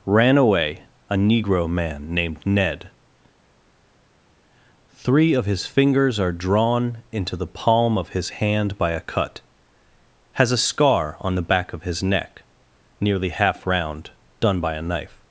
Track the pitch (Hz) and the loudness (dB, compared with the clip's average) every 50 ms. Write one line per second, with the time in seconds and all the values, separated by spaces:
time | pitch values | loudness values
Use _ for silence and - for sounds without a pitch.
0 | _ 95 101 110 117 127 139 143 135 113 98 87 78 76 78 - - _ _ _ | _ 2 4 4 6 6 6 6 4 4 4 2 0 -2 -4 -8 -16 _ _ _
1 | _ _ 101 98 98 104 113 117 104 98 95 90 85 82 85 90 85 80 73 71 | _ _ -2 0 2 2 2 2 2 0 0 0 0 0 -2 -2 -2 -4 -6 -8
2 | 73 80 85 87 85 82 78 - - 98 101 101 95 85 73 - - - _ _ | -8 -4 -2 -2 -2 -2 -6 -6 -2 0 2 2 2 0 -4 -8 -14 -20 _ _
3 | _ _ _ _ _ _ _ _ _ _ _ _ _ _ _ _ _ _ _ _ | _ _ _ _ _ _ _ _ _ _ _ _ _ _ _ _ _ _ _ _
4 | _ _ _ _ _ _ _ _ _ _ _ _ _ _ _ _ _ _ _ - | _ _ _ _ _ _ _ _ _ _ _ _ _ _ _ _ _ _ _ -6
5 | - - 131 151 160 165 147 127 101 98 101 90 - - - 135 139 139 135 135 | -2 2 4 4 4 4 2 0 0 0 -2 -2 -4 -2 0 2 2 4 4 2
6 | 139 131 117 104 95 90 85 85 90 92 98 107 113 117 120 120 123 120 117 113 | 2 0 0 0 0 -2 -2 -2 0 2 2 2 2 2 0 0 -2 -4 -6 -10
7 | - _ - 110 92 - - 87 90 85 - - - 117 113 117 120 117 110 98 | -16 _ -6 -6 -4 -4 -6 -6 -6 -8 -8 -2 2 2 4 4 4 2 2 0
8 | 87 - - 92 85 - - - 107 104 104 107 104 101 101 - 92 85 82 80 | -2 -2 -4 -4 -4 -4 -4 -2 -2 0 0 0 -2 -4 -2 -2 -2 -2 -2 -4
9 | - - - 95 78 - - - _ _ _ _ _ _ _ _ _ _ _ _ | -8 -6 -4 -4 -4 -4 -8 -20 _ _ _ _ _ _ _ _ _ _ _ _
10 | _ _ _ _ _ _ _ - 131 117 123 117 - - - - 147 139 120 92 | _ _ _ _ _ _ _ 2 2 2 2 0 -2 -4 0 2 2 2 2 2
11 | 78 76 78 - - 95 92 92 85 - 98 90 90 - - 85 - 92 85 - | 0 -4 -8 -6 -4 -2 -2 -2 0 0 0 0 0 -4 -12 -10 -8 -8 -6 -4
12 | 95 95 98 85 - - _ - _ _ _ _ _ _ _ _ _ _ _ _ | -2 -2 -2 -2 -4 -6 _ -20 _ _ _ _ _ _ _ _ _ _ _ _
13 | 104 104 101 92 92 90 80 - 104 95 87 - - 92 92 90 82 76 76 78 | -2 -2 0 0 -2 -4 -2 0 0 0 0 -2 -4 -2 -2 -2 -2 -4 -8 -10
14 | 80 - _ _ _ _ _ _ - 107 95 90 82 82 78 78 82 85 87 80 | -14 -16 _ _ _ _ _ _ 0 0 0 0 -2 -2 -4 -4 -4 -4 -4 -4
15 | 76 - - _ _ _ | -6 -10 -18 _ _ _